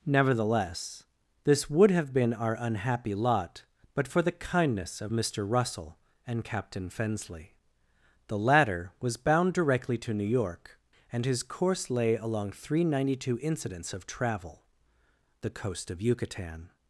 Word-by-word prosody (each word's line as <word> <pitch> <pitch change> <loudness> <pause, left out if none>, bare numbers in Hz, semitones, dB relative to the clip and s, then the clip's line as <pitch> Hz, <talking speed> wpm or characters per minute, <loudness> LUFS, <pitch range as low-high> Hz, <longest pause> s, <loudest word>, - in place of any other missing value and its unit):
Nevertheless, 115 - +2 0.4
this 145 +1 +4
would 195 +8 +8
have 170 -6 +1
been 120 -3 +3
our 115 -1 -2
unhappy 120 -1 -2
lot 110 -5 0 0.3
but 140 -2 0
for 140 +7 +2
the 175 0 +1
kindness 150 - -1
of 105 +1 -6
Mister 115 -2 -1
Russell 120 -9 -1 0.3
and 115 -2 -4
Captain 100 -4 -6
Fensley. 105 -6 -6 0.7
The 105 - -4
latter 105 - +5
was 125 -2 -2
bound 160 +9 +4
directly 135 -7 +2
to 115 -1 -5
New 105 -1 -2
York, 105 - -2 0.3
and 120 0 -2
his 130 -1 0
course 185 -4 -1
lay 115 -2 +3
along 110 -3 -4
three 150 +9 -2
hundred 170 -2 +3
ninety 135 -1 0
two 125 -3 -1
INCIDENTS 100 - -5
OF 95 0 -11
TRAVEL. 105 - -4 0.8
the - - -4
coast - - -7
of 90 +2 -8
Yucatan. 100 -8 -3
115 Hz, 150 wpm, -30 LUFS, 105-135 Hz, 0.8 s, would